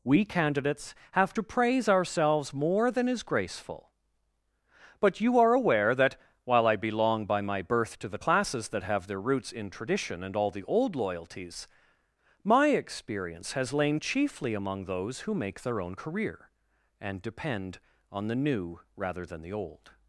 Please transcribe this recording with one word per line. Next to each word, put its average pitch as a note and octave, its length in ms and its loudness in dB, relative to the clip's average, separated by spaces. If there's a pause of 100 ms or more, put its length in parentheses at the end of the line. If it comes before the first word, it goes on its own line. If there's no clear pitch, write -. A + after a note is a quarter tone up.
We D3+ 220 6
candidates D3 680 0 (160)
have F#3 240 2
to A3 100 -2
praise B3 460 2
ourselves D#3 640 2
more F#3 380 2
than B3 180 0
is B3 160 -4
graceful; - 680 -4 (1080)
but G3+ 200 4
you A#3+ 200 4
are A#3 140 6
aware B2 380 4
that, C3 220 4 (300)
while A#2 240 6
I A2 80 4
belong A2 500 0
by G2+ 140 2
my G2+ 220 -4
birth A#2 360 0
to A2 100 -8
the G2+ 160 -8
classes E3 460 0
that G2+ 140 -4
have F#2+ 240 -2
their G2 140 -6
roots B2+ 300 -2
in G#2 200 -8
tradition A2+ 520 -6
and F#2+ 140 -6
all G#2 140 2
the G2+ 140 -10
old G#3+ 300 0
loyalties, F2+ 720 -6 (760)
my B3+ 240 4
experience G2 880 -4
has C3 200 -2
lain D3 260 2
chiefly C4 540 -2
among G2 320 -4
those F#2 360 -4
who G#3+ 120 -6
make G#2+ 300 -6
their A#2+ 180 -2
own F2+ 140 -6
career, E3 580 -8 (480)
and G2 240 -8
depend G#2 560 -6 (320)
on G2+ 160 -4
the A#2 140 -2
new F#2+ 400 -2 (160)
rather F2+ 280 -6
than E2 180 -12
the F2 100 -10
old. E2+ 400 -10 (160)